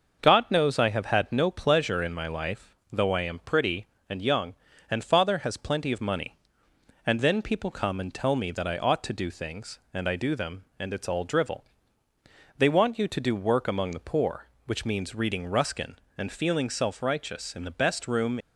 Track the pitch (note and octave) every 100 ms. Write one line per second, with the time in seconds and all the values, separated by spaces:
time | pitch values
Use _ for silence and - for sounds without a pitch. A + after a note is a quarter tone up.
0 | _ _ D3+ G3+ A#3+ F3+ D3+ C3 A2+ G#2+
1 | G2+ G#2+ G2 A#2+ F3 - - D#3 D3 F2+
2 | E2+ E2+ E2 D#2+ D#2+ G#2+ - _ _ G#2
3 | G2 F#2 F2 E2+ - D#3 A2+ F2 - _
4 | _ G2 A2 C#3 E2+ - _ - _ A2+
5 | - E3+ F#3+ F#3 B2 G2+ - D3+ D3 A#2
6 | G#2 F#2 D#2 _ _ _ _ _ _ _
7 | - A2+ C#3 G#3 - A3 F#3+ - G2+ F#2+
8 | F#2 - C3 C#3 F#2 F2 F2+ - A#2+ D3+
9 | - G#2+ F2+ - D#2+ F2+ - - _ F#2
10 | F2+ F2+ C3 D3+ E2 F#2 - _ G2 G2
11 | - F2 F2 D#3 D3 - _ _ _ _
12 | _ _ _ - - - C#3 E3 A#3 A3+
13 | G#3 - B2 G#2+ G2+ B2 - G2 F#2 E2+
14 | - D#3 G#2 - - _ - A2 A#2 G2+
15 | F#2 A2 A2+ F#2+ F2 G#2+ D3 - - -
16 | _ - G2+ - D#3+ E3 B2 - A2+ -
17 | B2+ D3 - - - F2+ F2 - C#3+ -
18 | - A#2 A#2 B2 -